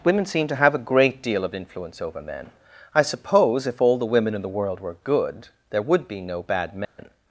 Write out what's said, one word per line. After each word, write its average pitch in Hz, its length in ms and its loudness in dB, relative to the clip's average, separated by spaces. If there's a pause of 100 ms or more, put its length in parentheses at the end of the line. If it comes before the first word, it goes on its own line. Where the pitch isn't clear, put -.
Women 190 220 2
seem 160 220 -2
to 147 80 -4
have 143 180 4
a 147 60 -6
great 131 420 2
deal 104 220 -2
of 90 100 -4
influence 92 480 -12
over 80 220 -10
men. 73 240 -12 (480)
I 151 80 6
suppose 135 640 2
if 123 160 -2
all 123 160 4
the 120 60 -2
women 110 280 2
in 101 80 -6
the 98 80 -8
world 98 300 -4
were 87 240 -10
good, 104 460 -2 (200)
there 107 140 -2
would 165 240 0
be 98 140 -10
no 90 200 -8
bad 90 340 -4
men. - 360 -12 (180)